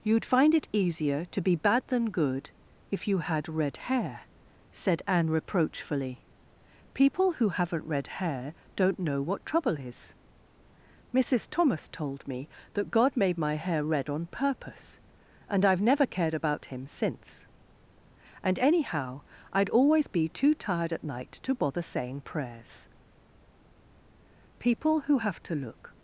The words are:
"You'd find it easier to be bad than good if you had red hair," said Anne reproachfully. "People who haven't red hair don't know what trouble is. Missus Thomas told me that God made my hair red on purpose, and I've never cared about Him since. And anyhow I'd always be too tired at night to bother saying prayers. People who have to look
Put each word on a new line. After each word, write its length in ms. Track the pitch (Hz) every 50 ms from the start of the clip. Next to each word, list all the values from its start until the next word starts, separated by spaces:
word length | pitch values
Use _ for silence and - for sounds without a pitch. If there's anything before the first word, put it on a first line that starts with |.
| _
"You'd 220 | 214 220 226 -
find 300 | - 254 247 285 311 311
it 120 | 320 - - -
easier 520 | 214 190 175 160 - 156 143 139 147 175
to 160 | - - 208 165
be 120 | 190 180
bad 280 | 160 - 202 214 254 -
than 220 | - 262 240 233 220
good 420 | 180 180 156 135 131 135 - - _ - - - - _ - -
if 180 | - 180 -
you 120 | 208 196 180
had 280 | - - 165 151 151
red 300 | - 156 160 151 143 - - - -
hair," 320 | 262 254 202 143 120 117 - - - - - - - - _ -
said 300 | - - - 185 170 160 -
Anne 240 | - 190 175 165 160
reproachfully. 960 | 156 160 - - - 185 160 156 - - - - 151 139 135 131 123 - _ _ - _ - - _ _ _ _ - - - - _
"People 400 | - 277 277 - - 370 381 320
who 160 | - 240 196
haven't 340 | 165 - 175 - - 156 -
red 320 | - 156 139 139 - -
hair 380 | - 190 170 143 127 123 143 165 - - - -
don't 220 | - 190 190 - -
know 240 | 180 156 139 139
what 220 | 139 156 202 - -
trouble 320 | - - 330 - 226 165
is. 400 | 143 131 123 123 - - - - - _ - _ - - _ _ _ - - - - - - - - - -
Missus 340 | - 254 247 - 262 220 -
Thomas 400 | - - - 349 277 175 - -
told 400 | - - - 156 139 139 139 -
me 220 | 143 131 123 139 - - - - - _
that 160 | 202 208 165
God 240 | - 220 240 269 -
made 220 | 233 196 185 175
my 200 | 175 156 147 151
hair 280 | 151 160 180 170 151 147
red 240 | 156 160 143 135 -
on 200 | 143 156 170 -
purpose, 720 | - - 269 277 262 - - - - - - - - - - - - _ _ _ - - - -
and 160 | 208 190 185
I've 160 | 196 185 175
never 240 | 208 226 277 - 277
cared 280 | - - 180 170 160 160
about 380 | 147 - 151 147 - - -
Him 140 | 135 127 135
since. 600 | 139 - - - 180 117 - - - - - - - - - - _ - _ _ _ _ - _ - - - - - - -
And 160 | - 185 185 -
anyhow 600 | 240 285 339 349 269 - - 151 131 127 131 - - - - - - -
I'd 160 | - 196 202 -
always 400 | - 240 269 294 311 320 294 -
be 220 | - 180 160 165
too 240 | - - - 294 302
tired 400 | - - - 180 170 170 160 165
at 100 | - -
night 280 | 151 127 123 127 - - -
to 120 | - - 262
bother 280 | - 170 139 - 175
saying 400 | 165 - - 156 123 123 131 143
prayers. 680 | - - - 160 135 120 117 113 107 - - - - - - - - _ _ _ _ _ _ - - - _ _ _ - - - _ - - - _ - - - _ _ - - - _ _ -
People 420 | - 240 233 - - 311 311 311
who 160 | - - 294 240
have 240 | 202 214 170 -
to 140 | - - 170
look 380 | 147 135 113 - - - - - -